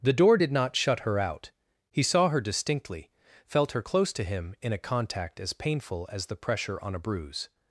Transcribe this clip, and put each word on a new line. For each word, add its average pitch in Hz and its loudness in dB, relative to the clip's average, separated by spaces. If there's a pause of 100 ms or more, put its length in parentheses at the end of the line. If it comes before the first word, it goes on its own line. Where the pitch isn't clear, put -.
The 131 4
door 196 8
did 170 2
not 127 2
shut - 2
her 104 0
out 87 -4 (400)
he 147 0
saw 180 4
her 147 2
distinctly, 101 -4 (360)
felt 147 2
her 120 -2
close 190 0
to - -4
him 92 -6
in 117 -2
a 101 -2
contact 107 -4
as 95 -8
painful 127 -6
as 101 -6
the 107 -8
pressure 104 -4
on 95 -6
a 90 -6
bruise. 85 -6 (220)